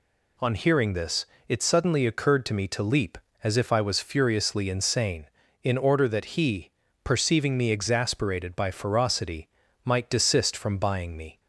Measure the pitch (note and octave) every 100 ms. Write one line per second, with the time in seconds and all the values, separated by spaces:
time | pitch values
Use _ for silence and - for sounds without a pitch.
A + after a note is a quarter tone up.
0 | _ _ _ _ B2 G#2+ E3+ D#3+ G#2+ F2+
1 | E2 - - _ - A#2+ - E3+ F3 D3+
2 | A#2+ - - C#3+ - G#2+ G2 - G#2 C#3+
3 | F#2+ - _ _ A2+ A2 A#2+ A2+ G2+ F#2+
4 | - C#3+ B2+ G#2+ - G#2+ F#2+ F#2 - C3
5 | G#2+ E2 D2+ _ _ _ C3+ B2+ C3+ C#3
6 | C3 G#2+ - - D3+ G2 - _ _ _
7 | - B2 - D#3+ C#3+ C3 A#2+ G#2+ G2 A#2
8 | B2 - G#2 F2+ F2 F2 G2 - G#2 G#2+
9 | B2 - F2+ D#2+ - _ _ _ B2 B2
10 | A#2+ B2 - C#3+ - - G#2+ G2 G2+ G2
11 | F2 D#2+ D#2+ _